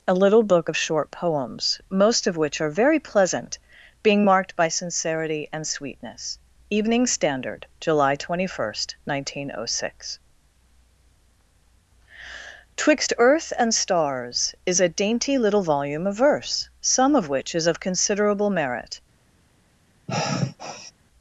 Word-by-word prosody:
"A 190 Hz, +1 st, +4 dB
little 215 Hz, +4 st, +7 dB
book 175 Hz, -6 st, +2 dB
of 165 Hz, -, -2 dB
short 155 Hz, -4 st, -1 dB
poems, 150 Hz, -8 st, -2 dB
most 205 Hz, +4 st, +3 dB
of 185 Hz, -, -3 dB
which 155 Hz, +1 st, -2 dB
are 155 Hz, -, 0 dB
very 275 Hz, -, +3 dB
pleasant, 200 Hz, -, 0 dB, 0.4 s
being 205 Hz, -1 st, +4 dB
marked 190 Hz, -1 st, +3 dB
by 170 Hz, -2 st, +2 dB
sincerity 160 Hz, -3 st, -3 dB
and 155 Hz, 0 st, -7 dB
sweetness.", 120 Hz, -, -8 dB, 0.3 s
Evening 230 Hz, +4 st, +1 dB
Standard, 135 Hz, -, -2 dB
July 145 Hz, -4 st, +2 dB
twenty 175 Hz, +5 st, -5 dB
first, 105 Hz, -, -5 dB
nineteen 140 Hz, -1 st, -6 dB
oh -, -, -8 dB
six. -, -, -5 dB, 2.6 s
"''Twixt 305 Hz, -3 st, +2 dB
Earth 265 Hz, +7 st, +4 dB
and 235 Hz, -2 st, +2 dB
Stars' 140 Hz, -, 0 dB
is 180 Hz, 0 st, +4 dB
a 175 Hz, -3 st, +2 dB
dainty 235 Hz, +8 st, 0 dB
little 205 Hz, -2 st, +2 dB
volume 150 Hz, +1 st, -2 dB
of 200 Hz, 0 st, -3 dB
verse, 280 Hz, +4 st, +1 dB
some 265 Hz, +3 st, +4 dB
of 235 Hz, -, +2 dB
which 135 Hz, +3 st, -4 dB
is 165 Hz, -1 st, 0 dB
of 170 Hz, -2 st, +1 dB
considerable 205 Hz, +2 st, +1 dB
merit." 145 Hz, -9 st, -4 dB
180 Hz, 125 wpm, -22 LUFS, 150-210 Hz, 2.6 s, little